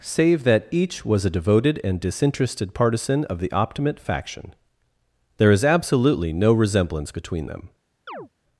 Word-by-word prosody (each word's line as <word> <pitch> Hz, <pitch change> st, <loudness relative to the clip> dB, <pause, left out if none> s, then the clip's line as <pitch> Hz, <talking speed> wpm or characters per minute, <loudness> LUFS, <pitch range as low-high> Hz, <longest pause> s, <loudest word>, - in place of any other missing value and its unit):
Save 165 Hz, -2 st, +2 dB
that 110 Hz, -3 st, +3 dB
each 180 Hz, +2 st, -2 dB
was 105 Hz, -1 st, 0 dB
a -, -, +2 dB
devoted 105 Hz, -, +1 dB
and 95 Hz, -3 st, -3 dB
disinterested 125 Hz, -, -2 dB
partisan 120 Hz, +5 st, 0 dB
of 95 Hz, -11 st, -7 dB
the 90 Hz, +1 st, -5 dB
Optimate 145 Hz, +9 st, -2 dB
faction, -, -, -8 dB, 0.8 s
there 105 Hz, -1 st, +5 dB
is 100 Hz, -1 st, +4 dB
absolutely 140 Hz, -, +2 dB
no 105 Hz, +8 st, +3 dB
resemblance 95 Hz, -9 st, -1 dB
between -, -, -8 dB
them. -, -, -14 dB
110 Hz, 140 wpm, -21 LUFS, 95-145 Hz, 0.8 s, there